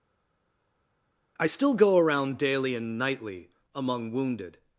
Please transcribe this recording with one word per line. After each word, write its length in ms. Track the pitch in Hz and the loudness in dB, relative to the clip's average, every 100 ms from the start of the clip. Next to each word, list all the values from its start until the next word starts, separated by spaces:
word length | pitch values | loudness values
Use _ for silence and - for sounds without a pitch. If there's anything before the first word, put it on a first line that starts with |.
| _ _ _ _ _ _ _ _ _ _ _ _ _ - | _ _ _ _ _ _ _ _ _ _ _ _ _ -2
I 100 | 165 | 0
still 280 | - 277 | 2 2
go 220 | 220 202 185 | 4 6 6
around 400 | 160 143 135 127 | 4 2 -2 -2
daily 400 | 139 135 131 120 | 0 0 -2 -4
and 200 | 113 113 | -6 -4
nightly 520 | 131 135 110 92 85 _ _ | -4 -4 -8 -14 -18 _ _
among 380 | 143 131 123 113 | -8 -4 -4 -6
wounded. 460 | 120 135 117 90 - _ | -4 -4 -6 -10 -16 _